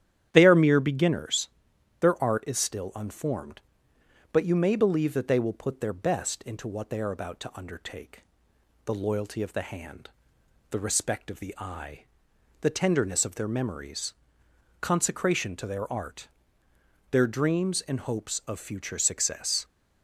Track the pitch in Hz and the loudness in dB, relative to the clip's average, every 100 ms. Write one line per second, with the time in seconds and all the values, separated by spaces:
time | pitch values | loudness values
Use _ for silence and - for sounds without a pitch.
0 | _ _ _ 165 180 170 156 143 139 135 | _ _ _ 10 12 10 8 6 4 2
1 | 170 104 78 - - _ _ _ _ _ | 2 2 -2 -6 -6 _ _ _ _ _
2 | 170 - 123 110 - 127 - 104 90 107 | 2 4 0 0 -2 -4 -4 -4 -8 -8
3 | 104 - 151 110 71 - _ _ _ _ | -10 -6 -4 -4 -8 -18 _ _ _ _
4 | _ _ _ 156 170 175 175 220 208 160 | _ _ _ 0 2 2 2 2 2 2
5 | 151 139 127 127 113 107 135 - 110 92 | 0 -2 0 2 2 -4 -8 -4 -6 -4
6 | 170 143 - - - 107 117 104 107 110 | -2 -2 -4 -8 -10 -10 -8 -8 -6 -4
7 | 107 87 90 - - - 87 85 - 80 | -4 -6 -8 -10 -14 -12 -12 -12 -12 -14
8 | 71 - _ _ _ _ _ _ - 104 | -16 -20 _ _ _ _ _ _ -6 -2
9 | 101 104 104 110 101 - - 92 82 71 | -2 -2 -4 -6 -4 -6 -8 -12 -14 -16
10 | - _ _ _ _ _ _ 107 98 - | -20 _ _ _ _ _ _ -6 -2 -2
11 | - 104 - 95 98 - 98 82 71 73 | -2 -6 -6 -12 -12 -10 -10 -10 -12 -14
12 | _ _ _ _ _ _ 151 - 190 160 | _ _ _ _ _ _ -2 0 2 2
13 | 98 92 104 - 107 120 123 73 71 71 | 2 0 0 -2 -4 -2 -4 -6 -10 -10
14 | - _ _ _ _ _ _ _ - 175 | -10 _ _ _ _ _ _ _ -2 0
15 | - - 185 175 101 90 101 98 - 117 | 0 0 0 0 -4 -8 -6 -6 -4 -6
16 | 76 - - _ _ _ _ _ _ _ | -8 -14 -20 _ _ _ _ _ _ _
17 | _ 131 123 123 151 170 185 175 - 131 | _ 2 2 2 0 0 0 -4 -4 -6
18 | - 110 - - - 101 - 101 - 90 | -4 -6 -6 -8 -6 -10 -8 -10 -8 -2
19 | - - - - - - - _ _ _ | -2 0 -4 -4 -4 -4 -6 _ _ _